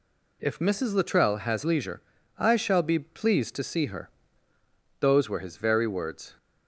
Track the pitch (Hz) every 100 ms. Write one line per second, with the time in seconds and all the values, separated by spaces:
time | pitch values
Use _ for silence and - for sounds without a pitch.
0 | _ _ _ _ 139 - 175 202 247 202
1 | 185 185 117 104 110 110 156 160 98 -
2 | _ _ _ - 220 233 - 185 156 165
3 | 143 - 220 185 - - 127 170 135 92
4 | - _ _ _ _ _ _ _ _ _
5 | 139 139 131 98 90 - 110 110 113 92
6 | 80 78 - _ _ _